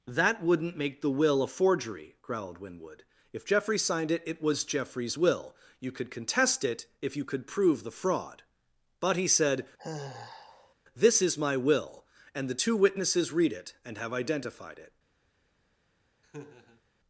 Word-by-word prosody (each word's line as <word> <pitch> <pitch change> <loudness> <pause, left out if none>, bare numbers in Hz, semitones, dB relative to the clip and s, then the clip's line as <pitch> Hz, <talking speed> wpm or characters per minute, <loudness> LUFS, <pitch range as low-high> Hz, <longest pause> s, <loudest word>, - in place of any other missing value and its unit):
"That 175 - +2
wouldn't 170 0 0
make 145 -1 -4
the 145 - +1
will 140 -1 +3
a - - -2
forgery," 135 - -1
growled 95 -8 -8
Winwood. 85 -5 -16 0.3
"If - - -10
Jeffrey 205 +1 +1
signed 165 -5 0
it, 165 - -1
it 160 0 -7
was 150 -2 +1
Jeffrey's 125 -4 -4
will. - - +1 0.2
You 130 - -7
could 125 -1 -9
contest 255 - +2
it 115 - -3 0.2
if 140 0 -5
you 145 - -4
could 135 -3 -7
prove 175 - +2
the - - -10
fraud. - - -4 0.6
But 185 +1 +1
he 185 0 0
said: 140 -6 +4 1.3
'This 225 -4 +6
is 170 -5 +2
my 145 -2 0
will,' 130 +4 0 0.3
and 135 -2 -5
the 125 - -3
two 230 - +2
witnesses 190 -4 +3
read 335 -2 +3
it - - -12
and 115 -4 -13
have 115 +2 -6
identified 125 -1 -5
it." - - -23
150 Hz, 155 wpm, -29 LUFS, 125-180 Hz, 1.3 s, This